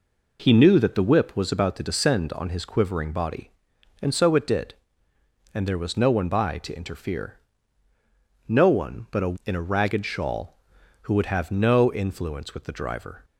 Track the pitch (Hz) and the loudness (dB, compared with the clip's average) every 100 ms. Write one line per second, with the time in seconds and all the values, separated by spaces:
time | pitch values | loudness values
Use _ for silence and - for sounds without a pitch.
0 | _ _ _ _ - 113 160 185 107 - | _ _ _ _ 4 8 8 8 2 0
1 | 95 151 - - 92 95 98 - 82 - | 2 2 2 -4 -4 0 -2 -2 -8 -2
2 | 151 117 80 - 87 87 - - 98 87 | 0 0 -2 -6 -6 -6 -4 -2 0 -2
3 | 78 85 82 - - _ _ _ _ _ | -4 -4 -4 -6 -16 _ _ _ _ _
4 | 143 - 170 156 - 101 - - _ _ | -6 2 2 2 0 -2 -2 -18 _ _
5 | _ _ _ _ _ 110 98 92 85 - | _ _ _ _ _ -4 -2 -2 -4 0
6 | 127 110 90 98 98 76 - - 85 82 | 2 2 0 0 -2 -6 -10 -12 -12 -10
7 | - 80 52 _ _ _ _ _ _ _ | -8 -8 -8 _ _ _ _ _ _ _
8 | _ _ _ _ - 113 185 117 69 62 | _ _ _ _ -2 4 4 4 -2 -10
9 | 113 104 92 90 - 90 85 98 104 107 | -6 -2 -2 -4 -6 -6 -2 0 2 0
10 | 101 - 76 55 53 _ _ _ _ _ | -4 -6 -6 -6 -10 _ _ _ _ _
11 | - 104 - 95 85 98 113 123 123 - | -2 0 0 -4 -2 0 2 4 2 0
12 | 98 - 82 73 - - - 82 64 58 | -6 -4 -8 -6 -12 -12 -12 -8 -8 -8
13 | 50 50 _ | -12 -20 _